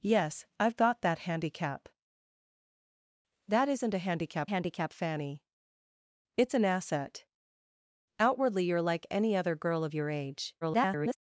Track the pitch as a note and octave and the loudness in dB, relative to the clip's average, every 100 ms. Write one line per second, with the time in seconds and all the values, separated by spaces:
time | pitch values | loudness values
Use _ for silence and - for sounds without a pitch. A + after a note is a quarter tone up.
0 | G3+ A3 D#3 - - _ G#3+ A#3 A3+ - | 4 2 2 -6 -18 _ 0 4 2 2
1 | F3+ E3 F3 E3 D#3+ - D#3 C#3 - _ | 0 0 -2 -2 -4 -4 -4 -4 -10 _
2 | _ _ _ _ _ _ _ _ _ _ | _ _ _ _ _ _ _ _ _ _
3 | _ _ _ _ - A3 C#4 C4+ A#3 F#3+ | _ _ _ _ 0 2 2 0 0 -2
4 | F#3 E3 E3 D#3+ D3 G3 F3 - D#3+ - | -2 -2 -2 -4 -2 -2 -2 -4 -6 -4
5 | E3+ D3+ C#3+ D3 _ _ _ _ _ _ | -4 -2 -6 -8 _ _ _ _ _ _
6 | _ _ _ - B3 B3+ G3 F#3 - D3 | _ _ _ 0 2 4 4 2 -2 -4
7 | C#3 - _ _ _ _ _ _ _ _ | -4 -12 _ _ _ _ _ _ _ _
8 | _ - A3+ B3+ C4 F#3+ F3 F3 E3+ E3+ | _ 0 2 2 0 2 2 2 0 -2
9 | - G3 A3 F#3+ F3+ D#3+ E3+ E3 D#3 D3+ | -2 0 2 2 0 0 0 0 -2 -2
10 | D3 D3 C#3 C3+ - _ E3 F#3 B3 D4 | -2 -2 -4 -8 -12 _ -2 0 0 0
11 | A3+ - | -2 -4